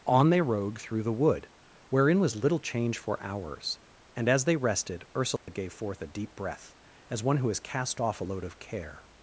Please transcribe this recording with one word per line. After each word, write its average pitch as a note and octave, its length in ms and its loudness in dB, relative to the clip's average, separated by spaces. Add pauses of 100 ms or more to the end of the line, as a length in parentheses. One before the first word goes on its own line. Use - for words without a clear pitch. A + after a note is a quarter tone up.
On C3 240 8
they F3+ 100 6
rode G#2+ 380 0
through A2 240 -4
the A2+ 100 0
wood, A#2+ 340 2 (420)
wherein C#3 300 4
was E3+ 160 2
little C3+ 220 2
change A#2 400 -2
for - 240 -4
hours; F#2+ 560 -6 (380)
and A#2 120 0
as C3 180 4
they E3 120 2
rested G#2 480 -2 (100)
Ursula B2+ 360 -4
gave F#2 220 -6
forth G2+ 280 -6
a E2 60 -8
deep G2+ 280 -8
breath, - 400 -8 (360)
as A#2 100 -4
one C3+ 160 2
who B2+ 120 0
has G2 100 -2
cast - 420 -6
off A2+ 180 -2
a F#2 60 -4
load F#2 220 -6
of - 160 -12
care. E2 460 -10 (160)